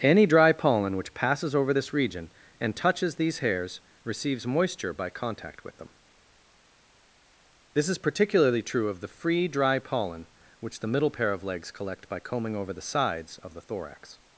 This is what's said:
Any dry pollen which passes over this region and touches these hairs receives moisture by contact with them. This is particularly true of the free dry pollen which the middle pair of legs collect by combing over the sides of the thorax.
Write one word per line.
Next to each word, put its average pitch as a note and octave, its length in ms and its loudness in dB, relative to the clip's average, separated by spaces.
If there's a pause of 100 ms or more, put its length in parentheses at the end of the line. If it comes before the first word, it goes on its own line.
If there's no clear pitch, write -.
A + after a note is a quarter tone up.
Any F#3 220 8
dry D#3+ 260 8
pollen G#2 460 2
which - 160 -6
passes C#3 400 -2
over C#3 220 2
this C3+ 180 -2
region F2+ 400 -2 (280)
and A2 160 -2
touches F3+ 400 0
these E3 240 -2
hairs F2+ 420 -2 (220)
receives A#2+ 420 -4
moisture C3+ 480 -2
by F2+ 160 -6
contact - 540 -8
with - 140 -14
them. - 120 -16 (1900)
This D3+ 160 2
is F3 80 -2
particularly D3+ 640 4
true A2 260 0
of F#2 120 -6
the G2+ 80 -10
free E3+ 380 0
dry C3+ 320 2
pollen F2 480 -4 (320)
which - 220 -10
the A2 60 -4
middle C#3 240 2
pair G#2+ 240 0
of F#2+ 100 -6
legs F2+ 280 -6
collect F#2+ 360 -8
by F2+ 140 -6
combing A2+ 340 -4
over G2 160 -4
the F2+ 100 -8
sides F2+ 580 -4
of F2 140 -18
the E2+ 80 -12
thorax. E2 580 -10 (180)